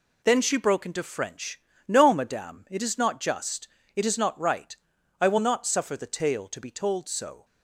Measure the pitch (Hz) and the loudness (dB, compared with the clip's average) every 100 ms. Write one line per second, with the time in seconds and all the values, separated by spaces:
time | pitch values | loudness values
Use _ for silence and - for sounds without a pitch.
0 | _ _ - 254 - 269 208 196 180 180 | _ _ 2 4 2 2 2 2 0 -8
1 | 165 - 113 - - - _ _ - 226 | -8 -6 -6 -6 -12 -14 _ _ 2 6
2 | 294 175 123 117 87 85 - 190 233 - | 8 6 -2 -6 -10 -16 -10 -6 -4 0
3 | 240 - - 98 - - - _ _ - | -2 0 -4 -4 -6 -8 -12 _ _ -2
4 | 214 214 202 - 165 107 - - _ _ | -2 0 -2 0 -2 -2 -6 -20 _ _
5 | _ _ 190 214 226 240 - 185 - 139 | _ _ 2 4 2 0 0 -2 -2 -10
6 | - - 156 120 95 - 123 - 202 190 | -8 -2 0 -2 -6 -14 -14 -4 -2 -2
7 | - - 90 64 _ _ | -4 -8 -8 -14 _ _